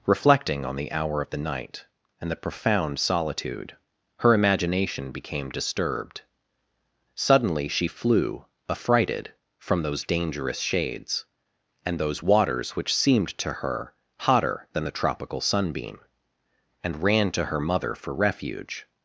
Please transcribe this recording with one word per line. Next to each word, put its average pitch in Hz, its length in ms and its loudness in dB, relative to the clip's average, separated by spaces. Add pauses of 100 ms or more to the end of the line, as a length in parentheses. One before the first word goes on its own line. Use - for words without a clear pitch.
Reflecting 98 580 4
on 65 120 -4
the 71 140 -4
hour 78 300 -2
of 71 120 -4
the 73 60 -4
night, 73 480 -6 (360)
and 82 100 -4
the 82 60 -2
profound 82 640 0
solitude, 73 760 -2 (440)
her 120 140 6
imagination 92 800 2
became 69 380 -6
disturbed. 64 720 -4 (960)
Suddenly 92 500 4
she 85 220 -2
flew, 76 560 2 (240)
affrighted, 85 640 0 (280)
from 90 240 2
those 73 220 -2
dangerous 73 560 -2
shades, 67 640 -4 (600)
and 87 140 -2
those 76 240 -2
waters 87 540 2
which - 200 -2
seemed 113 340 2 (100)
to 76 140 -4
her 64 400 -6 (260)
hotter 90 540 2
than 78 120 -2
the 73 80 -4
tropical - 480 -2
sunbeam, 67 600 -2 (840)
and 78 180 -4
ran 104 300 2
to 82 140 -2
her 76 140 -2
mother 73 360 0
for - 180 -8
refuge. 69 720 -4 (180)